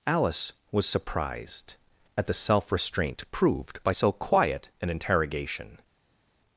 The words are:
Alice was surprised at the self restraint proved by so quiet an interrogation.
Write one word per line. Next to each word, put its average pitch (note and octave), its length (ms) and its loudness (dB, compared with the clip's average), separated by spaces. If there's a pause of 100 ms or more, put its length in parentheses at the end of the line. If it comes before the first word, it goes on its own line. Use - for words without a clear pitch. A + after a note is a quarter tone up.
Alice C#3 440 0 (200)
was G2+ 160 2
surprised - 880 -4 (420)
at G#2+ 80 -2
the - 80 -2
self - 380 2
restraint D#2+ 580 -2
proved - 540 -2
by F#2+ 80 2
so G2+ 240 2
quiet E2+ 580 0 (100)
an F#2 80 -2
interrogation. D2+ 920 -2 (760)